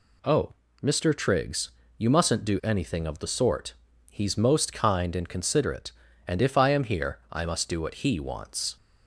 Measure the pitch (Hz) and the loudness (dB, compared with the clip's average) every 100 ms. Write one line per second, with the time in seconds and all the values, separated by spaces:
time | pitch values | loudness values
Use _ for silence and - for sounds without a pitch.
0 | _ _ 127 147 - - _ _ 123 147 | _ _ 2 2 0 -10 _ _ -2 2
1 | 160 143 - 90 57 - - _ _ _ | 0 0 0 0 0 -6 -8 _ _ _
2 | 113 156 175 117 104 98 110 101 80 85 | 4 4 4 2 2 0 2 0 -2 -4
3 | 80 78 - - 123 73 - - _ _ | -4 -4 -6 0 2 2 -6 -18 _ _
4 | _ - 101 - 113 151 - - 110 92 | _ -6 -4 2 2 2 0 0 2 2
5 | 87 87 87 92 - 151 120 64 - - | 0 -4 -6 -6 0 0 0 -6 -12 -20
6 | _ _ - 90 131 139 131 143 110 90 | _ _ -6 0 2 4 4 2 0 -2
7 | 69 - _ 80 85 82 - 85 78 - | -4 -6 _ -6 -4 -4 -4 -4 -4 -4
8 | 143 90 65 57 - - - - _ _ | -2 -2 -4 -10 -8 -8 -8 -10 _ _